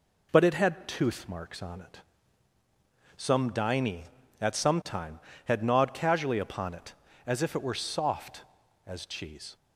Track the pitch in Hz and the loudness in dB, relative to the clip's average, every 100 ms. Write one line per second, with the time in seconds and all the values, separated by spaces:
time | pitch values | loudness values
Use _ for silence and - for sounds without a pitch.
0 | _ _ _ 160 175 160 196 165 - - | _ _ _ 6 6 4 2 0 -10 0
1 | 127 - - 87 82 - 90 90 85 - | 0 0 -10 -10 -10 -10 -10 -10 -14 -20
2 | _ _ _ _ _ _ _ _ _ _ | _ _ _ _ _ _ _ _ _ _
3 | _ - - 131 127 107 110 131 123 85 | _ -8 2 2 4 0 0 2 0 -4
4 | 80 - _ _ 107 - 147 170 - 95 | -12 -20 _ _ -2 2 2 2 -2 -8
5 | 80 78 - - - 113 113 127 131 - | -8 -12 -18 -12 0 0 4 4 4 2
6 | 165 170 147 113 92 - 92 87 - - | 0 2 2 0 -2 -4 -6 -6 -16 -20
7 | _ - - 123 160 147 131 113 - - | _ -12 -4 -2 0 -2 -2 -4 -4 0
8 | 151 107 - - - _ _ _ - 92 | 0 -2 -8 -18 -20 _ _ _ -12 -12
9 | - - 80 76 - - _ | -10 -10 -10 -12 -16 -18 _